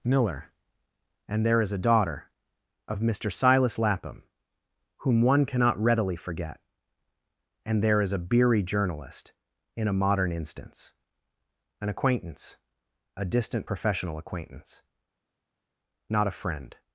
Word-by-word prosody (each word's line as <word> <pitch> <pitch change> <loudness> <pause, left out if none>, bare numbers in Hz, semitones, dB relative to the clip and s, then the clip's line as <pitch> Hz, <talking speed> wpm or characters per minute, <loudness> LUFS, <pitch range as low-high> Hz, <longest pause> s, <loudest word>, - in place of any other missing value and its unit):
Miller, 120 - 0 0.8
and 110 +2 -1
there 115 0 +4
is 105 -2 -2
a 100 - -2
daughter 95 - +2 0.6
of 105 0 -4
Mister 110 -2 +1
Silas 130 +1 +5
Lapham 105 -4 -2 0.7
whom 115 -3 +2
one 140 +4 +5
cannot 125 -4 +2
readily 110 -5 +2
forget, 85 -2 -7 1.1
and 110 -1 +1
there 105 -1 +4
is 100 -2 0
a 100 - 0
beery 115 +4 +3
journalist 90 -7 -3 0.4
in 110 -2 -1
a 100 - 0
"Modern 95 -1 +2
Instance," 80 -3 -6 0.9
an 105 - -4
acquaintance, 120 -6 -1 0.6
a 100 - -4
distant 115 +6 0
professional 95 -6 -2
acquaintance, 85 0 -8 1.3
not 105 -1 +2
a 95 - -8
friend. 75 -9 -6
105 Hz, 120 wpm, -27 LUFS, 90-115 Hz, 1.3 s, Silas